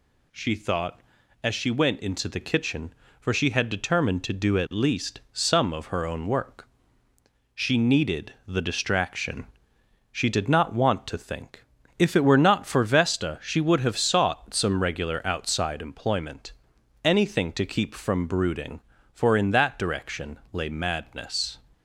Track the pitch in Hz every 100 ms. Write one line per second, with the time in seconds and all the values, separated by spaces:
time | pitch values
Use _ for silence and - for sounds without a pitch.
0 | _ _ _ - - 104 - 87 87 -
1 | _ _ _ _ 120 113 123 120 151 101
2 | 101 92 95 90 - 156 - 80 82 _
3 | - _ - 113 147 123 117 104 - 175
4 | 127 90 - 95 101 98 87 101 143 107
5 | - - _ - - 170 127 78 - 92
6 | 82 82 85 131 - - - _ _ _
7 | _ _ _ _ _ - - 123 117 143
8 | 131 76 - - - 92 87 - - 95
9 | 90 - - - - _ _ _ _ _
10 | _ - 120 107 101 147 - 110 131 101
11 | - 104 - - - - _ _ _ -
12 | 175 175 139 135 175 202 - 135 110 143
13 | 170 - 85 76 - 160 151 165 127 -
14 | - 185 113 80 - - 107 95 90 87
15 | 82 82 95 85 - - 80 76 78 -
16 | 110 101 76 73 - - _ _ _ _
17 | 151 202 208 - 85 - 98 - 104 -
18 | - 92 87 92 90 78 73 82 _ _
19 | _ - 120 107 101 117 139 - 92 71
20 | - - 71 76 - 87 78 78 87 82
21 | 76 67 - - - - _ _